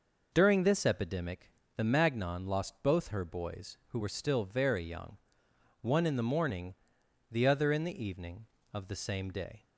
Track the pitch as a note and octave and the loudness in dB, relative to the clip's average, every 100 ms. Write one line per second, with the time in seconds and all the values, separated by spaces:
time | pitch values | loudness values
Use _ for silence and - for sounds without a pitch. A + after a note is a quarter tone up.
0 | _ _ _ - G3+ G3 F3+ G#3 B2+ - | _ _ _ 6 6 6 4 4 2 2
1 | F2 F#2 F2 F2+ - _ _ - A2 C#3 | -2 -2 -4 -6 -12 _ _ -2 2 4
2 | E3 B2 F2 F2 F#2+ G2 F#2+ _ C#3 E3+ | 4 2 -2 -2 0 0 -2 _ 2 2
3 | - G#2+ E2+ F2+ E2+ F2 - - _ A#2+ | 0 -6 -4 -4 -6 -8 -14 -18 _ -6
4 | G#2 - D3 C3+ F#2+ A#2 C3+ G2+ E2 E2 | -4 -4 0 0 0 0 0 0 -4 -8
5 | F2 G2+ _ _ _ _ _ _ A2 D3 | -10 -18 _ _ _ _ _ _ 0 2
6 | E3+ C3 A#2 D3 D#3 F#2 F2+ - _ _ | 2 0 0 0 0 -2 -8 -14 _ _
7 | _ _ _ A2+ B2+ C#3+ D3 D3+ E3 - | _ _ _ 2 2 4 2 2 -2 -4
8 | G#2 F#2 F2 F#2 A2 _ _ G#2 F#2+ G2 | -6 -6 -10 -10 -16 _ _ -10 -6 -8
9 | - G2 F#2+ F#2 E2+ A2 _ | -4 -4 -4 -6 -8 -10 _